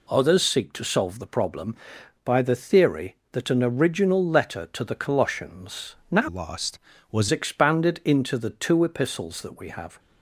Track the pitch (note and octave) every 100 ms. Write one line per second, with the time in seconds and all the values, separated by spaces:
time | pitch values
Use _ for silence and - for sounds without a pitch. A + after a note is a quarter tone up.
0 | - A#2+ C3 F3+ - C#3 G#2 - - B2
1 | F#2 G#2+ - - F#2+ D2 F#2 A2+ - -
2 | - _ - B2+ B2 A#2+ - G3 E3 D#2
3 | F#2 _ _ B2+ - B2+ B2 B2 E3+ E3+
4 | G3 F#3+ F3 D#3 - - E2+ - A#2 -
5 | - C#3 A#2+ - - F2+ F#2 - - -
6 | _ F#3 - F2+ D#2+ D#2+ - - _ -
7 | _ A2 G2+ D#3 - - D3 D#3+ E3 E3
8 | - C#3+ B2+ B2 A2+ - - E3+ E3 -
9 | B2+ - E2+ - - - F2 - E2 -
10 | _ _